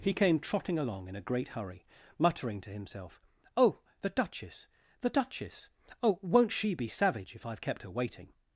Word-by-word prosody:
He 195 Hz, -, +2 dB
came 180 Hz, -6 st, +5 dB
trotting 180 Hz, 0 st, -1 dB
along 100 Hz, -10 st, -4 dB
in 95 Hz, -, -9 dB
a 100 Hz, -2 st, -10 dB
great 125 Hz, 0 st, -1 dB
hurry, 95 Hz, -7 st, -9 dB, 0.3 s
muttering 130 Hz, -10 st, +2 dB
to 95 Hz, -, -13 dB
himself, 100 Hz, -3 st, -11 dB, 0.3 s
"Oh! -, -, +6 dB, 0.2 s
the -, -, 0 dB
Duchess, -, -, -4 dB, 0.3 s
the 245 Hz, -, +1 dB
Duchess! 265 Hz, -2 st, -2 dB, 0.3 s
Oh! 215 Hz, -7 st, +5 dB
won't 225 Hz, +5 st, +6 dB
she 215 Hz, -2 st, +1 dB
be 125 Hz, -9 st, -3 dB
savage 120 Hz, -, 0 dB
if 115 Hz, -, -16 dB
I've 115 Hz, -2 st, -7 dB
kept -, -, -4 dB
her 95 Hz, -, -11 dB
waiting!" 125 Hz, +2 st, -5 dB
125 Hz, 180 wpm, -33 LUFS, -, 0.3 s, Oh